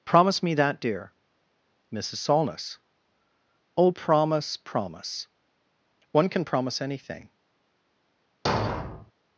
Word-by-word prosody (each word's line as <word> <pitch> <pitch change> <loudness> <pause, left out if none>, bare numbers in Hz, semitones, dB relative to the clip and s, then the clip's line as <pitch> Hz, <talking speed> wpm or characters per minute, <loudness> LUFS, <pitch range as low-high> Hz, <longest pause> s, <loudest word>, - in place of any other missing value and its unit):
Promise 180 +2 +6
me 170 -2 +1
that, 145 -1 +2
dear! 115 -6 -4 0.8
Missus - - -5
Solness. - - 0 1.0
Oh, 180 +1 +7
promise, 155 -3 +2
promise! - - -6 0.8
One 155 +5 +5
can 190 -3 -1
promise 130 -1 -1
anything. 135 0 -8
155 Hz, 85 wpm, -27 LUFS, 140-175 Hz, 1.0 s, Oh